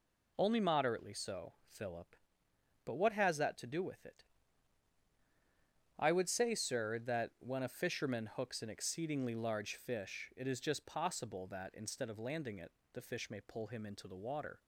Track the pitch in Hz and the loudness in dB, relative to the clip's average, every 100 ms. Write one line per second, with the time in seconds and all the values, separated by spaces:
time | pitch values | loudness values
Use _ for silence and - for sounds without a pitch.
0 | _ _ _ - 196 233 185 151 131 110 | _ _ _ 2 4 6 6 6 4 2
1 | 101 101 - 95 85 - _ - 101 85 | -4 -8 -4 -4 -6 -14 _ -6 -6 -6
2 | 87 - _ _ _ _ _ _ - 123 | -12 -20 _ _ _ _ _ _ -6 4
3 | 220 208 190 147 147 - 120 151 180 - | 4 6 4 6 2 0 -4 -2 -2 -6
4 | - - _ _ _ _ _ _ _ _ | -16 -18 _ _ _ _ _ _ _ _
5 | _ _ _ _ _ _ _ _ _ - | _ _ _ _ _ _ _ _ _ 2
6 | 151 175 175 - 240 220 - 120 107 117 | 4 6 4 2 2 2 2 2 2 0
7 | 120 120 117 _ 120 131 127 - 175 - | 0 0 0 _ -4 -2 -2 0 0 2
8 | 143 117 110 - 127 - 110 98 - - | 0 0 -2 -4 -4 -4 -6 -4 -2 -2
9 | 160 143 127 113 113 107 104 - - 117 | 0 0 0 0 2 0 -2 -8 -2 -2
10 | 92 - - - 131 123 - 143 - 156 | -2 -8 -10 -4 -2 0 0 -2 -2 0
11 | 175 - 104 95 92 98 95 - 110 - | 0 0 -4 -6 -6 -6 -6 -6 -8 -4
12 | 120 107 117 160 131 98 85 _ _ - | -4 -2 -2 -2 -4 -6 -10 _ _ -12
13 | - 120 - 104 - 117 107 117 107 101 | -6 -6 -4 -8 -8 -6 -6 -6 -6 -8
14 | 98 92 110 147 120 90 | -10 -8 -4 -4 -4 -8